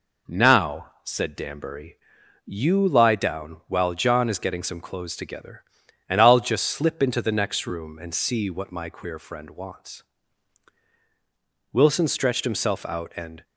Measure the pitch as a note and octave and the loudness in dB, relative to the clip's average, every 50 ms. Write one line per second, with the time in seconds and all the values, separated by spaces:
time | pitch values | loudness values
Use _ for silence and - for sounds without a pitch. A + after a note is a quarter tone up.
0 | _ _ _ _ _ - E2+ F#2 A#2 C3 C3 G#2 F2 D2+ D2 D#2+ - - _ _ | _ _ _ _ _ -8 0 4 6 8 8 6 4 0 -6 -10 -12 -18 _ _
1 | _ - - - F#2 D#2 D2+ - D#2 C#2+ D2 D2 C#2+ C#2 C#2+ D2 D2+ - - _ | _ -12 -4 -4 -4 -4 -4 -8 -8 -8 -8 -10 -10 -10 -10 -12 -14 -16 -20 _
2 | _ _ _ _ _ _ _ _ _ - G2 G2+ B2 D#3+ F#3+ G3 G3 F#3+ D3 B2 | _ _ _ _ _ _ _ _ _ -12 -6 -2 0 2 2 2 2 4 6 6
3 | A#2 A2+ A2 G2+ - F2 D#2 D#2 D#2 D#2 E2 E2 _ _ F#2+ F2+ F#2 F2+ F2 E2+ | 6 6 6 4 0 -2 -2 -4 -10 -12 -14 -16 _ _ 0 2 2 2 0 0
4 | - B2 A#2+ B2 A#2+ A#2 G#2 - - F#2+ F2 F2 F2 - F2+ F2 - - - F#2 | 2 2 2 4 2 0 -2 -2 -4 -4 -4 -4 -6 -8 -8 -10 -10 -10 -8 -8
5 | F2+ F2 - - F#2 E2 - - - - - - _ _ _ _ _ _ _ _ | -8 -8 -8 -10 -10 -10 -10 -12 -12 -16 -20 -20 _ _ _ _ _ _ _ _
6 | _ _ F#2 G2+ A2+ A#2+ B2 B2 A2+ - A#2 - - - - - D3 E3 - - | _ _ 4 8 8 8 8 8 4 0 -2 -2 -2 -6 -4 0 -2 -2 2 2
7 | C#3 B2+ A2+ B2 G2+ A2 G#2+ G#2+ G2+ G2 - - - A#2+ G2 E2+ D#2+ D#2 D#2 D#2+ | -2 0 0 -2 -2 0 0 0 -2 -2 -4 -8 -6 -6 -8 -8 -8 -10 -12 -12
8 | F2 E2+ D#2+ - - - B2+ A2+ G#2 F#2+ E2+ F2+ F#2+ - F2+ F2 E2+ E2+ - - | -12 -8 -6 -6 -4 -2 -2 -2 -2 -4 -4 -6 -8 -8 -8 -8 -8 -8 -10 -10
9 | - A2 E2 D#2 - - F2 D2+ D2+ D#2 D#2 E2+ F#2 F#2+ F2 - _ - - - | -10 -10 -10 -10 -12 -12 -14 -12 -12 -14 -12 -12 -12 -12 -12 -16 _ -20 -20 -20
10 | _ _ _ _ _ _ _ _ _ _ _ _ _ _ _ _ _ _ _ _ | _ _ _ _ _ _ _ _ _ _ _ _ _ _ _ _ _ _ _ _
11 | _ _ _ _ _ _ _ _ _ _ _ _ _ _ - A#2+ C#3 D3+ - - | _ _ _ _ _ _ _ _ _ _ _ _ _ _ 4 4 4 6 6 2
12 | E3+ C#3+ - - - B2 A#2+ - - B2+ G#2+ - - A2 G2 - - - E2 E2+ | 0 0 0 0 0 0 0 0 -4 -4 -4 -2 -2 -2 -2 -2 -6 -8 -6 -6
13 | E2+ E2 - - E2+ E2 E2 D#2+ - _ _ | -8 -8 -10 -12 -12 -12 -14 -18 -20 _ _